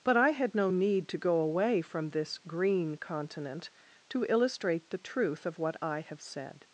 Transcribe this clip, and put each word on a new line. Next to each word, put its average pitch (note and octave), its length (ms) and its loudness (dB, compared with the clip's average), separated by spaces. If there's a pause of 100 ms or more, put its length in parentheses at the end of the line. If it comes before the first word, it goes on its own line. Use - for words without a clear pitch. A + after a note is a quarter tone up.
But B3 140 4
I B3+ 120 6
had C4 260 0
no G3 160 4
need F#3 400 2
to E3+ 80 -4
go E3+ 220 4
away F3 420 2
from D#3+ 280 -4
this D3+ 280 -4
Green E3+ 580 0
Continent D3+ 720 -8 (380)
to B3 220 -2
illustrate A3 600 2
the F#3 80 -6
truth F3 480 -2
of E3 120 -6
what D#3+ 240 -2
I D#3 180 -4
have D#3 220 -12
said. C#3 520 -12